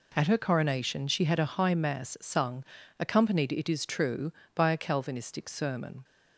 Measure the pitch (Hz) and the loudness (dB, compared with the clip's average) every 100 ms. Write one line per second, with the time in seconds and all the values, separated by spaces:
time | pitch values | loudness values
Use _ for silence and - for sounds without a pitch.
0 | _ - 147 226 - 165 156 131 120 147 | _ 0 2 2 4 2 4 0 -4 -4
1 | 139 - 156 165 151 - 185 170 156 135 | -4 0 2 2 0 0 2 2 0 -2
2 | - - - 160 127 127 - - - _ | -8 -14 -2 0 0 -4 -12 -20 -20 _
3 | 170 214 220 180 135 - 156 156 - - | 2 4 6 4 2 -2 -2 -2 -4 0
4 | 143 123 156 - - - 160 160 - 143 | 0 0 -4 -8 -10 2 2 2 0 -2
5 | 131 127 - - - - 147 123 - 131 | -2 -8 -8 -12 -12 -6 -4 -4 -8 -12
6 | 131 _ _ | -18 _ _